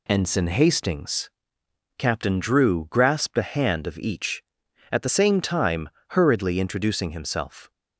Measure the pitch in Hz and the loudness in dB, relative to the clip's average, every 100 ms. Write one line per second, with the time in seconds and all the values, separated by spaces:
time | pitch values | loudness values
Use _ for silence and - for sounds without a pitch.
0 | - 101 92 98 85 90 165 - 98 73 | 0 0 2 0 0 4 4 2 -4 -6
1 | 80 - - _ _ _ _ _ _ - | -6 -8 -8 _ _ _ _ _ _ -4
2 | 123 113 101 95 98 135 123 85 80 120 | -2 0 0 0 2 4 4 2 0 2
3 | 127 151 - - 101 143 127 82 78 - | 2 2 -2 -4 -2 -2 0 0 -4 -6
4 | 110 90 - - _ _ _ _ _ 117 | -6 -6 -8 -8 _ _ _ _ _ -4
5 | 135 - 208 196 - 175 101 82 76 _ | -2 2 2 2 0 -2 0 -2 -6 _
6 | _ - 165 110 92 90 92 98 107 - | _ 2 4 4 0 0 -2 -2 -2 -2
7 | 87 80 73 82 69 - - _ _ | -6 -8 -6 -6 -6 -12 -20 _ _